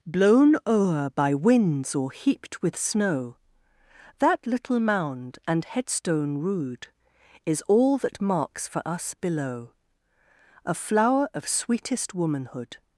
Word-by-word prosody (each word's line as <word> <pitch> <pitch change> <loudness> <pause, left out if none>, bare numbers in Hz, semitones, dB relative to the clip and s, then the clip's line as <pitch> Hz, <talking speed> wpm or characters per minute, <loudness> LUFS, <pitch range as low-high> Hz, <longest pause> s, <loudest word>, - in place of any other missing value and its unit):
Blown 215 - +7
o'er 185 -11 +1
by 140 +1 +1
winds 165 - +3
or 135 -3 -2
heaped 275 - -3
with 170 -3 -1
snow, 145 - -1 0.8
That 305 -2 +2
little 250 0 -1
mound 150 - -2
and 165 0 0
headstone 155 - -2
rude 150 -8 -5 0.6
Is 160 -2 -1
all 255 +7 +5
that 250 - -5
marks 190 -4 -2
for - - -6
us 170 +2 -5
below 135 -9 -6 0.9
A - - -1
flower 240 +6 +2
of - - -7
sweetest 235 -2 -1
womanhood. 135 -8 -5
180 Hz, 120 wpm, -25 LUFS, 145-230 Hz, 0.9 s, Blown